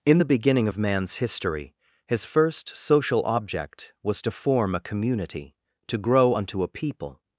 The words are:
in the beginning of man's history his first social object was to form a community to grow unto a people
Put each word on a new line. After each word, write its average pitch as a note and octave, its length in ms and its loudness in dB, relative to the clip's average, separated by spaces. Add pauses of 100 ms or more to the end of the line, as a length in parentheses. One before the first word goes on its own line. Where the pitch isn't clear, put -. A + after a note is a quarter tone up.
in D3+ 140 6
the D3 240 4
beginning B2 300 2
of F#2+ 100 -4
man's G2 380 -2
history D#2+ 580 -4 (320)
his A#2 180 -2
first - 540 0
social C3+ 480 2
object G2+ 760 -6
was G2+ 180 -2
to A2+ 100 -2
form A2+ 440 0
a F2 40 -2
community G#2 760 -4 (320)
to A#2 100 -4
grow B2 380 4
unto G2 300 -2
a F2 40 0
people D2 540 -10 (180)